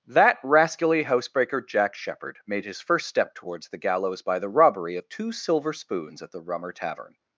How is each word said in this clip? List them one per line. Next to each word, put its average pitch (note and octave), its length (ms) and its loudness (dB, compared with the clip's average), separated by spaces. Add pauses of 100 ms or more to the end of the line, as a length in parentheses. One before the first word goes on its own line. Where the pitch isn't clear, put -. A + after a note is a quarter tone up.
That E3 360 4
rascally D#3+ 640 4
housebreaker, B2+ 600 0
Jack G2+ 300 0
Sheppard, - 500 -10
made G2+ 200 -6
his G2 160 -12
first E3+ 260 -2
step - 280 -2
towards F2 340 -12
the F#2+ 80 -12
gallows F#2 440 -2
by F#2 180 -2
the G2+ 100 -6
robbery G2 480 4
of F2+ 140 -8
two A3+ 220 -8
silver D#3 420 -2
spoons D2+ 480 -8
at E2 100 -14
the F2 100 -12
Rummer F2 320 -8
Tavern. D#2 420 -10 (240)